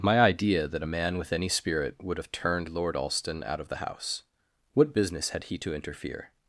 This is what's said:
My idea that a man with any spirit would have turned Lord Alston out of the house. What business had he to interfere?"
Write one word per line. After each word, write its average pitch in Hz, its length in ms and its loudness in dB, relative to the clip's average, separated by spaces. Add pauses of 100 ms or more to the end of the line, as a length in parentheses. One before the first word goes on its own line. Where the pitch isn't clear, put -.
My 107 160 6
idea 95 480 6
that 78 140 -4
a 78 60 -4
man 85 320 0
with 85 160 -2
any 87 160 0
spirit 78 520 0
would 90 160 -4
have 82 140 -8
turned 87 380 -2
Lord 82 260 -2
Alston 76 480 -4
out 73 160 -4
of 76 120 -8
the 69 80 -6
house. - 480 -6 (500)
What 147 200 6
business 87 360 0
had - 160 -4
he 87 140 -6
to 80 140 -4
interfere?" - 580 -8 (180)